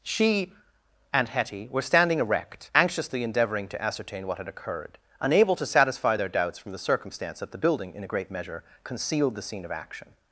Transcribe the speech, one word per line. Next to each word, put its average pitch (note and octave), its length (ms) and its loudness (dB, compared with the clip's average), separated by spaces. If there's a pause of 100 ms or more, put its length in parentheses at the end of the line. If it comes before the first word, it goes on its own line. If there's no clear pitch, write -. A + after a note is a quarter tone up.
She G#3 500 2 (600)
and B2+ 140 4
Hetty A2+ 420 -4
were C3 120 0
standing E3+ 380 4
erect, G#2+ 540 -2
anxiously D3+ 500 2
endeavoring G#2+ 460 0
to - 120 -8
ascertain G#2 440 -6
what F#2 140 -4
had F#2+ 80 -8
occurred, F2 500 -10 (220)
unable F#3 360 4
to D#3 100 -4
satisfy C3 520 4
their G2+ 140 -2
doubts F2 280 0
from G2+ 140 -12
the F#2 60 -8
circumstance F#2+ 640 -4
that G2 120 -8
the G2+ 60 -12
building, G#2 360 0
in G2+ 100 -10
a G2 40 -8
great G2 240 -4
measure, F2 320 -8 (220)
concealed C3+ 500 -2
the G#2 80 -8
scene F#2+ 220 -10
of E2+ 80 -8
action. - 360 -10 (240)